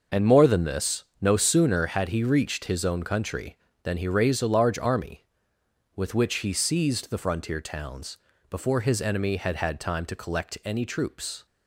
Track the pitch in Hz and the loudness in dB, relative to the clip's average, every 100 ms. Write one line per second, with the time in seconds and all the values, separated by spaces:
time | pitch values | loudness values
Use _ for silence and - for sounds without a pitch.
0 | _ 101 104 131 147 98 80 71 - - | _ 2 8 8 8 6 2 -2 -4 -6
1 | _ _ 98 107 - 127 131 87 82 98 | _ _ 2 4 4 4 4 2 0 -2
2 | 90 113 117 143 113 - - 90 92 87 | -2 -2 2 2 0 -6 -4 -2 0 -2
3 | 85 107 110 - - - _ _ - 87 | -2 -4 -2 -6 -10 -16 _ _ -6 -4
4 | 92 98 123 131 117 107 120 - 120 127 | 0 2 2 2 2 4 4 2 -2 -2
5 | - - _ _ _ _ _ _ _ - | -4 -16 _ _ _ _ _ _ _ -6
6 | 95 113 117 - 101 90 - 170 151 120 | -2 0 0 -2 -4 -2 0 0 0 -2
7 | - 107 95 82 - 78 - 78 71 67 | -4 -4 -2 -4 -4 -8 -6 -10 -10 -12
8 | - - _ _ _ 92 127 131 123 110 | -14 -16 _ _ _ -6 -2 0 0 0
9 | 107 101 98 95 92 80 85 73 - 82 | 0 0 -2 -2 -4 -2 -4 -4 -4 -4
10 | 80 - - 82 - - 107 110 120 - | -6 -10 -6 -6 -6 -10 -6 -4 -4 -4
11 | 131 - - - _ _ | -4 -6 -12 -12 _ _